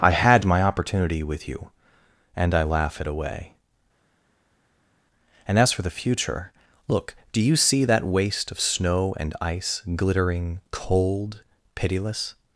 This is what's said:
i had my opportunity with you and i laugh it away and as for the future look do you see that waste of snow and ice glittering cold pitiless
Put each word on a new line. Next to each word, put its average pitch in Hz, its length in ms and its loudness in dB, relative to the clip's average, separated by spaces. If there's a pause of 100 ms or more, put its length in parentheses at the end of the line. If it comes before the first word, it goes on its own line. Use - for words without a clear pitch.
i 90 80 6
had 113 340 6
my 90 180 4
opportunity 90 600 0
with 76 240 -6
you - 220 -10 (680)
and 87 180 0
i 82 100 4
laugh 78 360 -2
it 78 80 -6
away 76 460 -8 (1900)
and 98 120 4
as 123 140 4
for - 100 -6
the - 80 -2
future - 640 -4 (340)
look - 280 -2 (180)
do 113 80 2
you 143 160 4
see 139 280 2
that 113 200 2
waste 95 460 0
of - 100 -10
snow 92 580 0
and 78 220 -4
ice 85 420 -6 (120)
glittering 90 680 0 (100)
cold 98 720 -2 (320)
pitiless 95 600 -4 (200)